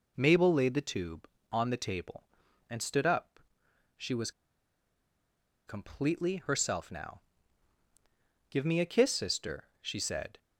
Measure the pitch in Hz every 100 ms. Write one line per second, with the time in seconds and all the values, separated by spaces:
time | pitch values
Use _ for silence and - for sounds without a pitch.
0 | _ - 135 175 180 156 131 127 - 101
1 | 87 82 - _ _ 113 120 120 - 92
2 | - - _ _ _ _ _ 113 - 143
3 | 156 170 - - _ _ _ _ _ _
4 | - 123 110 _ _ _ _ _ _ _
5 | _ _ _ _ _ _ - 104 - -
6 | 143 170 175 190 - 139 - 92 - 76
7 | 80 - _ _ _ _ _ _ _ _
8 | _ _ _ _ _ 139 147 165 170 -
9 | 247 - 92 - 85 71 _ _ - 107
10 | - 76 - - _